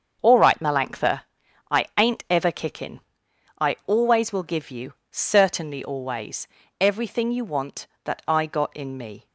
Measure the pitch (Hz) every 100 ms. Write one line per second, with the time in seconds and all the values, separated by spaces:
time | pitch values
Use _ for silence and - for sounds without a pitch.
0 | _ _ 233 240 147 - 151 143 131 -
1 | 131 143 _ _ _ _ _ 143 - -
2 | 226 226 - 175 175 - 156 - 131 123
3 | _ _ _ _ _ _ 151 - - 214
4 | 233 226 226 196 160 165 - 123 131 -
5 | _ - - 208 190 - 156 143 - 135
6 | 127 117 110 - - _ _ _ 202 202
7 | 233 - 233 240 214 147 139 - - _
8 | - - - 156 160 156 147 - 135 131
9 | 113 104 _